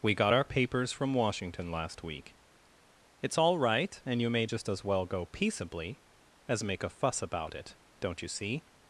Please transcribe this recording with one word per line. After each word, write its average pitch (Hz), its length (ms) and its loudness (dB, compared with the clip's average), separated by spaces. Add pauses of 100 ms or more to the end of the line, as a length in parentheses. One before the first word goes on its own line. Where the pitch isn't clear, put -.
We 107 120 6
got 104 180 6
our 135 140 6
papers 127 480 0
from 135 200 0
Washington 92 580 0
last 82 300 -6
week. 76 360 -10 (840)
It's 135 160 -2
all 170 200 4
right, 127 480 2
and 120 160 0
you 117 80 2
may 117 160 2
just 110 240 -4
as 101 160 -2
well 95 220 2
go 90 180 -2
peaceably, 90 800 -4 (480)
as 113 120 0
make 98 220 -2
a 90 60 -4
fuss - 320 0
about 80 320 -4
it. - 220 -12 (260)
Don't 90 180 -2
you 85 80 -8
see?" 110 360 -4 (260)